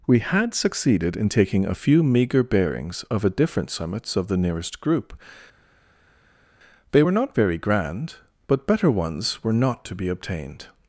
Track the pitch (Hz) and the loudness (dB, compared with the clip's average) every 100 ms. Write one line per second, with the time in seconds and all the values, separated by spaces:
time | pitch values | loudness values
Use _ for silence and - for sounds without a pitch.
0 | - 123 - 185 233 - 196 - 143 98 | 4 2 4 0 0 -2 -2 0 0 2
1 | 85 87 104 - 95 98 95 90 - 156 | 0 -2 0 2 2 2 0 -2 2 4
2 | 151 120 127 135 123 98 85 60 78 - | 4 2 2 0 2 2 2 -2 -8 -10
3 | - 107 98 90 160 - - - 82 101 | -4 0 0 0 0 0 -6 -8 -6 -8
4 | - 101 92 92 90 82 85 - 147 160 | -4 -4 0 0 0 -2 -8 -6 -2 -2
5 | - - - - - _ _ _ _ _ | -4 -20 -20 -20 -20 _ _ _ _ _
6 | _ _ _ _ _ _ _ _ _ 147 | _ _ _ _ _ _ _ _ _ 4
7 | 156 196 269 - 101 85 104 104 78 90 | 4 2 0 0 0 0 0 0 -2 -8
8 | 160 - _ _ - 135 - 214 175 104 | -10 -14 _ _ -2 -2 0 2 2 2
9 | 80 78 - - 113 113 131 120 - 92 | -2 -4 -6 -4 -2 0 0 -2 -12 -6
10 | 90 90 - 85 69 71 - _ | -6 -6 -6 -8 -8 -14 -20 _